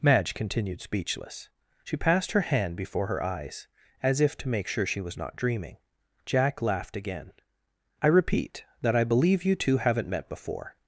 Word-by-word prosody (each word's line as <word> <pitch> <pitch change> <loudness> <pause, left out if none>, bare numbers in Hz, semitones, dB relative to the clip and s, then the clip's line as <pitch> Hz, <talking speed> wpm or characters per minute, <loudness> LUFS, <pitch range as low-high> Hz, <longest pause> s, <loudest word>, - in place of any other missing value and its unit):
Madge 145 -4 +5
continued 100 -4 -3
speechless. 100 -5 -5 0.3
She - - -4
passed 175 +3 +3
her 210 - +4
hand 105 - 0
before - - -3
her - - -2
eyes, - - -6 0.3
as 130 +1 +2
if 150 0 +4
to 135 - -6
make 105 -6 -1
sure 105 - 0
she 100 - -2
was 90 -1 -8
not - - -7
dreaming. 115 -9 -3 0.5
Jack 130 +1 +2
laughed 105 -2 -2
again. 100 -3 -7 0.7
"I 150 - +5
repeat 170 +3 +3 0.2
that 115 -1 +2
I 120 - +5
believe 170 +11 +4
you 190 0 +3
two 135 -7 +2
haven't 120 -3 +1
met - - -5
before." - - -8
120 Hz, 175 wpm, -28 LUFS, 100-150 Hz, 0.7 s, Madge